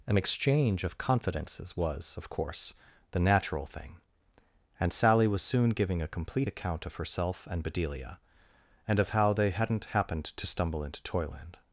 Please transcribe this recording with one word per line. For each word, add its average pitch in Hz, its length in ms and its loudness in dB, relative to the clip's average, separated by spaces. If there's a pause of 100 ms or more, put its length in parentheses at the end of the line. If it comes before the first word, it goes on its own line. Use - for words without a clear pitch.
An 104 100 4
exchange 131 640 2
of 87 140 -4
confidences 90 800 -2
was, 78 400 -2
of - 120 -12
course, - 440 -4 (380)
the 92 80 0
natural 90 460 2
thing, 78 320 -14 (800)
and 87 120 2
Sally 113 360 6
was 101 140 0
soon 123 280 2
giving 95 320 0
a 78 60 -2
complete 104 420 -4
account 87 400 -6
of - 80 -10
herself - 560 -4
and 87 120 -2
Bedelia 78 560 -4 (680)
and 104 120 4
of 98 120 2
how 104 240 4
they 104 160 4
hadn't 110 340 0
happened 87 400 -2
to - 220 -6
stumble 80 360 -2
into 73 200 -10
Toyland. 76 560 -4 (140)